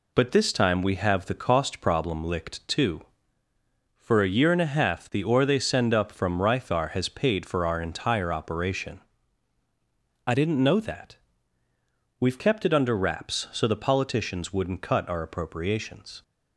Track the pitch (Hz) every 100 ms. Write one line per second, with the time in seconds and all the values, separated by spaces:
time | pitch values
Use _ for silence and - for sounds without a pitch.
0 | _ - 123 208 214 - 95 90 95 95
1 | 104 98 - 95 - 127 135 - - 82
2 | 82 80 82 85 - - - - 120 78
3 | - _ _ _ _ _ _ _ _ _
4 | _ 110 98 104 156 175 160 147 113 87
5 | - 104 95 123 139 139 - 131 120 110
6 | 101 - 95 87 101 127 - 85 80 95
7 | 87 - 139 95 - - 85 85 82 85
8 | 120 113 87 78 - 82 92 92 80 -
9 | _ _ _ _ _ _ _ _ _ _
10 | _ _ - 120 156 139 131 202 214 78
11 | - - _ _ _ _ _ _ _ _
12 | _ _ 127 127 208 214 185 151 123 110
13 | 92 78 - - - - 117 107 - 135
14 | 131 117 - 92 85 98 90 90 - 123
15 | 87 85 82 - 80 80 87 107 - -
16 | - - _ _ _